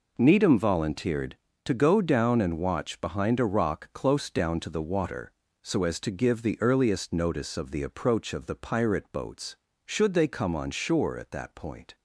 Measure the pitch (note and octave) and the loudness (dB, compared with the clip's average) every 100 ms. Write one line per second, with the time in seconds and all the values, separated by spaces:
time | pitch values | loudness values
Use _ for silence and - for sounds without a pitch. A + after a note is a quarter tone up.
0 | _ - B2+ G3+ G3+ A2+ G#2 F2 D#2 C#2 | _ 4 6 8 6 6 4 2 0 -2
1 | F#2+ D2 C2+ - _ _ - A#2 C#3+ G#3+ | -4 -2 -4 -10 _ _ -4 2 4 4
2 | D#3+ B2+ A#2 A#2+ F#2 D#2+ F2+ E2 - - | 4 2 4 2 2 0 -2 -2 -6 -8
3 | F2 F#2+ G2+ B2 A2+ G2+ E2 D#2 - - | -6 -2 0 2 2 2 0 -2 -10 -4
4 | C3 C#3+ - - E2 E2+ - D#2+ D#2 F#2+ | 0 0 -2 -2 0 -2 -4 -6 -2 -4
5 | F2+ B1 A1+ _ _ _ - A2 F2 E2+ | -4 -8 -12 _ _ _ -4 0 0 -2
6 | - F#2 B2 A2+ A2+ - A#2 C3 B2 F#2 | -6 0 0 2 -2 0 2 2 2 0
7 | - E2+ E2+ D2 C#2 - C2+ D2 C2+ - | -2 0 0 -2 -6 -8 -6 -6 -6 -2
8 | C3 A2+ - D2+ - D#2 - A#2 A#2 F2+ | 0 0 -2 -8 -8 -10 -4 -2 0 0
9 | - - A1+ - - - _ _ - - | -4 -8 -8 -10 -14 -14 _ _ -10 0
10 | G#3+ F3 D3+ - F#2+ D#2+ C#2 - - D#3+ | 2 2 0 0 -2 -2 -4 -6 -2 0
11 | F2 A#1+ A#1 D2 B1 - D#2 A#1+ - - | 0 -4 -10 -10 -10 -12 -12 -12 -18 -20